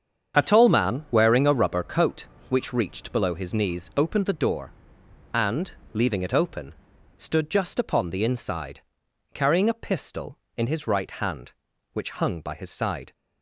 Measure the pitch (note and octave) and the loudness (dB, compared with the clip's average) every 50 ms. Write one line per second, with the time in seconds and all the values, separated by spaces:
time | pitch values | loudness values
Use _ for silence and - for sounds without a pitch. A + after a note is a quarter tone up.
0 | _ _ _ _ _ _ - C#3+ C#3 - G#3 A3 A#3+ A#3 D#3 A2 F#2 F#2 A2 C#3+ | _ _ _ _ _ _ 0 2 4 6 6 8 8 8 6 4 4 2 -2 -4
1 | D#3 - A#2 A2 A2 A2+ A#2 B2+ C#3+ D3 D3 B2 G2+ F2 - F2+ F2 - - E3 | -4 2 4 4 6 6 6 4 4 2 4 2 2 2 0 -2 -4 -2 0 0
2 | E3+ C#3+ - - - - - - - - B2+ C3 - - - B2 G#2+ - - - | 0 0 0 -6 -14 -16 -20 -20 -6 -2 -2 0 0 0 -2 -2 -2 -2 -4 -12
3 | - - - A#2 G2+ F#2 E2 D#2+ F#2+ F2+ A2+ G#2+ G#2+ F#2 F2 F2 - - - - | -12 -4 -2 0 0 0 0 -2 -4 -2 0 0 0 0 0 -4 -6 -2 0 0
4 | D#3 E3 - G#3 F#3+ G3+ F3 - C3+ G#2+ E2+ C#2+ C2+ C2 - - - - - - | 0 2 0 0 0 0 -2 0 0 0 0 -2 -6 -12 -16 -20 -20 -20 -20 -20
5 | - - - - - - - A#2 A2 G2+ A2 C#3+ F#3 - - - - - - G#2+ | -20 -20 -20 -20 -16 -6 -2 -2 0 0 0 -2 -4 -6 -10 -20 -20 -8 -2 0
6 | A#2+ B2 G#2+ F#2 F#2 F2 - C#3+ F3 - - - C#2 C#2 - - _ _ _ _ | 0 2 0 -2 -2 0 0 0 0 -2 -6 -12 -12 -12 -18 -20 _ _ _ _
7 | - _ _ _ - - - D#3+ D#3 - - G3+ F#3 - - - A3+ - - B2+ | -20 _ _ _ -6 0 0 0 0 0 -2 -2 0 0 -2 -2 -2 0 0 0
8 | F#2+ E2+ E2 F#2+ G#2+ A#2 B2+ A#2+ - - F2+ E2 D2+ C#2 - - _ _ _ _ | 0 0 -2 -2 0 0 0 -2 -4 -4 -4 -6 -6 -10 -12 -16 _ _ _ _
9 | _ _ _ _ _ _ _ - C#3 C#3 D#3+ F3+ G3 A3 A3+ _ - - F#3+ D3 | _ _ _ _ _ _ _ -2 0 2 2 4 2 0 0 _ -4 -4 -4 -2
10 | - - - - - C#3+ C#3 _ _ _ _ - A#2 B2 D3+ D#3 - A#2 G#2 G2 | -2 -4 -6 -6 -10 -10 -14 _ _ _ _ -4 -2 -2 -2 -4 0 0 0 0
11 | F#2+ - - - A2 F#2+ E2 C2 B1 - _ _ _ _ _ _ _ _ _ A2 | 0 -4 -8 -4 -4 -4 -4 -6 -12 -18 _ _ _ _ _ _ _ _ _ -6
12 | F#2+ - - - F3 B2+ F2+ E2 - D#2 D#2 - F#2 F2 - - A#2 G#2 F2+ C#2 | -6 -6 -4 -2 -2 -2 -2 -4 -6 -8 -8 -8 -8 -8 -4 -2 -2 -2 -4 -6
13 | C2 - _ _ _ _ _ _ | -8 -14 _ _ _ _ _ _